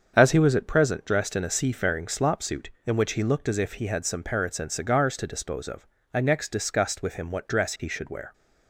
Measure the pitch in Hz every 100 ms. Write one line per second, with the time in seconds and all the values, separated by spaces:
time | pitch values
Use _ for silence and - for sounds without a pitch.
0 | _ - 135 160 156 123 - 156 143 92
1 | - 101 - 101 85 - 135 120 92 80
2 | 85 - 135 180 - 69 - - - 113
3 | 110 - 107 143 - 104 95 - 101 92
4 | - 87 - 113 90 - 80 - 92 127
5 | 139 - - - - 67 - - _ _
6 | _ 123 131 151 - 107 - - 98 -
7 | 95 - 85 90 - 110 92 - 82 -
8 | 67 - - _ _ _